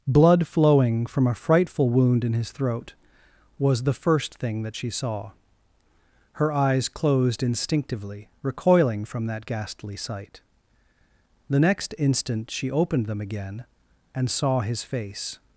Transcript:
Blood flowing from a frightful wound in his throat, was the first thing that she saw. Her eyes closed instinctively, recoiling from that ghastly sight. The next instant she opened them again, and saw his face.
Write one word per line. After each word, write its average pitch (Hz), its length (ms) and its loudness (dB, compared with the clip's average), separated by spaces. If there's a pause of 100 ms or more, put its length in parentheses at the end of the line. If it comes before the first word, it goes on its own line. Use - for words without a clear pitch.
Blood 160 400 6
flowing 131 580 4
from 131 220 0
a 120 80 0
frightful 165 540 2
wound 123 340 4
in 117 100 0
his 117 180 -4
throat, 123 420 -6 (640)
was 135 240 2
the 135 100 0
first 156 400 0
thing 110 300 -6
that 110 140 -10
she 120 140 -8
saw. 104 420 -8 (1000)
Her 151 180 0
eyes 135 360 2
closed 131 560 0
instinctively, 110 880 -4 (120)
recoiling 135 640 2
from 113 220 -6
that 110 220 -8
ghastly 107 500 -8
sight. 104 440 -12 (1080)
The 139 100 2
next 185 380 0
instant 123 520 -2
she - 200 -8
opened 131 380 -2
them 107 120 -6
again, 104 440 -10 (500)
and 127 160 -2
saw 131 300 0
his 113 240 -4
face. - 560 -10 (160)